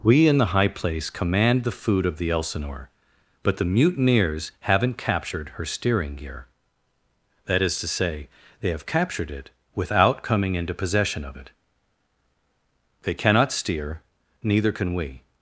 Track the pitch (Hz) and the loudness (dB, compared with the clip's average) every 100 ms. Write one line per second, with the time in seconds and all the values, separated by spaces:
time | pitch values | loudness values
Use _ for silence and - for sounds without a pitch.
0 | 107 135 160 143 107 98 98 - 87 80 | 6 6 6 4 4 4 2 0 -4 -4
1 | - - 87 95 113 127 120 - - 95 | -6 -4 0 2 2 2 -2 -4 0 2
2 | 90 80 82 82 80 82 73 67 65 _ | 0 -2 -2 0 -2 -6 -8 -10 -14 _
3 | _ _ _ _ 101 95 90 101 165 175 | _ _ _ _ -2 0 0 4 2 2
4 | 127 120 85 78 - _ - 95 123 117 | 2 4 2 -2 -10 _ 0 0 0 -2
5 | - 87 - 85 76 - 82 - 120 113 | -4 -4 -4 -10 -10 -10 -10 -4 0 0
6 | 73 69 69 64 - _ _ _ _ _ | -2 -8 -12 -14 -18 _ _ _ _ _
7 | _ _ _ _ - 92 92 - - - | _ _ _ _ -2 0 0 -2 -6 -2
8 | 90 76 73 _ - _ 95 80 - 160 | -4 -4 -12 _ -20 _ -4 -4 -2 -2
9 | 180 - 76 69 - _ _ - 85 104 | -2 -4 -8 -8 -14 _ _ -8 0 6
10 | 98 143 - 107 95 90 85 85 90 104 | 6 4 0 0 2 -2 -4 -4 0 0
11 | 101 - 71 67 65 _ _ _ _ _ | 0 -4 -10 -14 -18 _ _ _ _ _
12 | _ _ _ _ _ _ _ _ _ _ | _ _ _ _ _ _ _ _ _ _
13 | - 85 110 107 135 - - 80 73 80 | -8 0 4 4 2 -2 -4 -4 -4 -8
14 | _ _ _ _ 110 104 107 - 92 90 | _ _ _ _ 0 2 2 0 -2 -2
15 | 73 64 _ _ | -4 -10 _ _